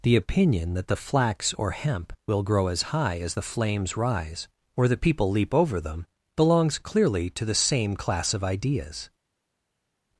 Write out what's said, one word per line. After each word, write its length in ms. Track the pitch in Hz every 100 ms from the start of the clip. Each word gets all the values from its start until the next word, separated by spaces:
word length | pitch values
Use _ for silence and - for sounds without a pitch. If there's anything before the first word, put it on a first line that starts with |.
The 120 | 120
opinion 580 | 117 - - 185 95 82
that 140 | 90 -
the 80 |
flax 580 | 101 - 139 117 - -
or 180 | - 104
hemp 420 | - 147 101 85 - -
will 160 | 104
grow 260 | 101 104 92
as 220 | 85 -
high 240 | 156 127 87
as 180 | 85
the 80 | 104
flames 540 | - - 110 104 92 -
rise 520 | 120 101 80 85 - _ _ -
or 120 | 123
the 80 | 120
people 360 | 170 151 98
leap 240 | 104 101 139
over 240 | 170 92
them 260 | 80 80 87 _ _ -
belongs 420 | 160 170 160 -
clearly 540 | - 214 190 92 87
to 140 | - 110
the 100 | 104
same 400 | - 135 104 98
class 360 | - 90 -
of 120 | 104
ideas. 680 | 95 98 131 131 73 - - _ _ _ _ _ _ _ _ _ _